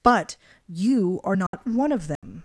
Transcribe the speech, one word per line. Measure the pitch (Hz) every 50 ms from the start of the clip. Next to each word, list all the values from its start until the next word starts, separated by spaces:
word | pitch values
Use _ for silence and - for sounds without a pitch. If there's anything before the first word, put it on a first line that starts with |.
| -
But | 240 247 202 160 - - _ _ - - _ _ -
you | 170 165 190 240 269 240 190 180 185 - -
are | 190 196
not | 190 185 175 - - -
one | 247 226 240 277 302
of | 294 214 160 151
them! | 147 - - - 95 165